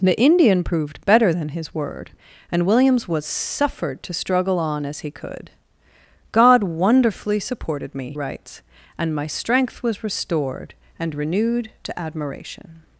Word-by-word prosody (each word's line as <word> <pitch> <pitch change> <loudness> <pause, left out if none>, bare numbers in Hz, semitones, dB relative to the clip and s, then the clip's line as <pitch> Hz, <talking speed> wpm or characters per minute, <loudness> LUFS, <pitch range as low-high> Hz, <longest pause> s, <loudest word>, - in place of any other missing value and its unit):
The 185 0 +3
Indian 255 - +6
proved 155 -4 -4
better 220 -2 +6
than 160 -3 -4
his 160 +1 -8
word, 150 -2 -6 0.4
and 175 0 +1
Williams 250 +4 +4
was 155 -3 -2
suffered 150 - -2
to 175 - -8
struggle 185 +2 0
on 150 -3 -2
as 145 +1 -7
he 150 - -7
could. 165 - -12 0.8
"God 245 +1 +7
wonderfully 210 +4 +2
supported 160 - -6
me," 135 0 -7
writes, 145 -2 -9 0.4
"and 160 -1 -2
my 145 0 -3
strength 250 - -1
was 230 -3 -2
restored 160 -10 -3 0.2
and 165 -2 -4
renewed 220 +10 -1
to - - -7
admiration." 160 +1 -9
175 Hz, 145 wpm, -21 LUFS, 150-225 Hz, 0.8 s, God